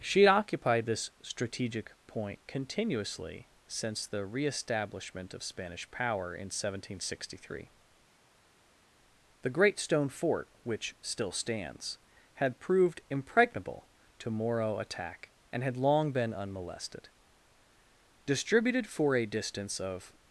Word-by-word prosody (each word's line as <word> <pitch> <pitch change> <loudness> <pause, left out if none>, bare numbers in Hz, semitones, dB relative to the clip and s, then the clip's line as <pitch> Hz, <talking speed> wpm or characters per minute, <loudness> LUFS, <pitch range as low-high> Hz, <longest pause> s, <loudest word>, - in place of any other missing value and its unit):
She 195 - +7
had 200 - +13
occupied 165 - +5
this 110 -1 -1
strategic 120 -2 -3 0.2
point 105 -3 -6
continuously 135 - -3 0.2
since 110 -2 -3
the 100 -1 -4
reestablishment 105 -6 -3
of - - -11
Spanish - - -7
power 90 -2 -1
in 95 +2 -9
seventeen 95 0 -4
sixty - - -4
three. - - -11 1.7
The 125 - -1
great 200 +9 +6
stone 145 -4 +3
fort, - - -1
which - - -3
still - - -3
stands, - - -3 0.4
had 135 -2 0
proved 185 -2 +4
impregnable 190 - +3 0.3
to 125 - -6
Moro 110 -1 0
attack, - - -7 0.2
and 120 +2 -3
had 130 -2 -1
long 145 +2 +5
been 120 -4 +1
unmolested. 95 -3 -8 1.2
Distributed 230 - +4
for 145 -9 +3
a 120 - +4
distance 100 -2 -3
of 95 -1 -6
120 Hz, 120 wpm, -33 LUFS, 100-145 Hz, 1.7 s, had